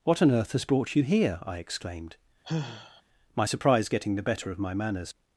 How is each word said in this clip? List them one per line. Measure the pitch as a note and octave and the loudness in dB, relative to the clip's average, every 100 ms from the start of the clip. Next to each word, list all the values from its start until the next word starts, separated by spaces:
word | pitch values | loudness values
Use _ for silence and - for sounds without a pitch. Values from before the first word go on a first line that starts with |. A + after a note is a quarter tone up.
"What | - E3 | 2 6
on | D#3 | 6
earth | A#2+ G#2+ | 6 2
has | C3 | -4
brought | - C3+ B2 | 0 0 2
you | D3 | 0
here?" | C3+ G#3+ D#3+ E2 | 4 2 2 -2
I | - F2 | -8 -10
exclaimed, | E2+ - F2+ E2+ E2 - _ _ - D#3+ C3 A2 - - _ _ _ | -8 -8 -8 -8 -12 -14 _ _ -6 -6 -6 -12 -18 -20 _ _ _
my | - | -4
surprise | G#2 - C#3+ A#2+ G#2+ | -2 2 4 4 2
getting | A#2 G#2 G2+ | -2 -2 -2
the | G#2+ | -2
better | A2 G2 | -4 -6
of | F#2 | -6
my | F#2+ | -4
manners. | F#2+ G#2+ F#2+ E2+ - _ | -4 -4 -4 -8 -16 _